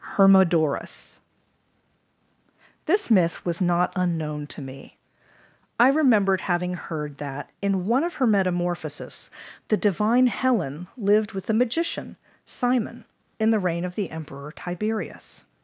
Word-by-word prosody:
HERMODORUS. 185 -6 +3 1.7
This 395 - +1
myth 175 -6 +3
was 170 +1 -2
not 175 0 +2
unknown 160 -5 -2
to 145 - -6
me. 135 0 -11 0.8
I 240 - +7
remembered 220 - +3
having 180 0 -1
heard 150 -5 -6
that, 145 0 -7
in 195 -2 0
one 250 +8 +2
of 345 -2 -3
her 265 - +1
metamorphoses, 180 -4 -1 0.4
the 215 - +2
divine 215 +5 +3
Helen 180 - 0
lived 210 -2 +2
with 190 -1 -6
the 220 - 0
magician, 250 +9 -1 0.3
Simon, 245 -2 -2 0.3
in 220 0 +2
the 220 -2 +3
reign 175 -2 -1
of 180 0 -5
the 200 -5 -2
Emperor 150 -2 -9
Tiberius. 210 +7 -5
190 Hz, 125 wpm, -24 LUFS, 170-220 Hz, 1.7 s, I